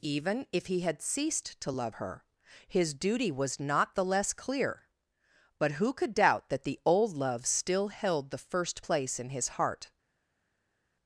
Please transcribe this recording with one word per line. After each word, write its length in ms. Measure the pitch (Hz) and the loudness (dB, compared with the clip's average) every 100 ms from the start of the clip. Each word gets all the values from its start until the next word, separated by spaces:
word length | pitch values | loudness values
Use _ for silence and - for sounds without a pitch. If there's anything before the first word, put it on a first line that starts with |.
Even 460 | 151 143 160 226 262 | -2 -2 0 -2 -2
if 140 | 175 | -4
he 140 | - 180 | 0 0
had 220 | 175 151 | 0 -2
ceased 600 | - - 311 - - - | -4 -2 0 -2 -6 -8
to 100 | - | -6
love 260 | 127 117 | -4 -4
her, 320 | - 98 - _ _ _ - - | -4 -8 -8 _ _ _ -20 -2
his 260 | 185 165 | 0 0
duty 380 | 139 185 233 247 | 0 -2 0 0
was 280 | 131 139 - | 0 -2 -2
not 360 | 143 147 214 | 0 2 2
the 100 | - | 0
less 280 | 185 190 196 | 0 0 0
clear; 580 | - - 269 151 - _ _ _ _ _ _ _ _ | -4 -4 -2 -2 -4 _ _ _ _ _ _ _ _
but 160 | 147 | -2
who 180 | 147 226 | 2 0
could 220 | 269 330 | 0 -2
doubt 380 | 214 180 107 _ | 6 6 6 _
that 140 | 135 | -4
the 140 | 139 135 | -4 0
old 320 | 151 180 226 151 | 4 4 4 0
love 300 | 135 120 123 | -2 0 -2
still 400 | - - 190 208 | -2 0 0 0
held 420 | - 202 156 139 | -2 0 0 -2
the 80 | 139 | -12
first 460 | - 170 170 - | -4 -2 -2 -6
place 400 | - 165 131 - | 0 0 0 -4
in 100 | 123 | -6
his 200 | 135 - | -4 -4
heart? 420 | - 143 - - _ _ _ _ _ _ _ _ _ _ _ | 0 0 0 -12 _ _ _ _ _ _ _ _ _ _ _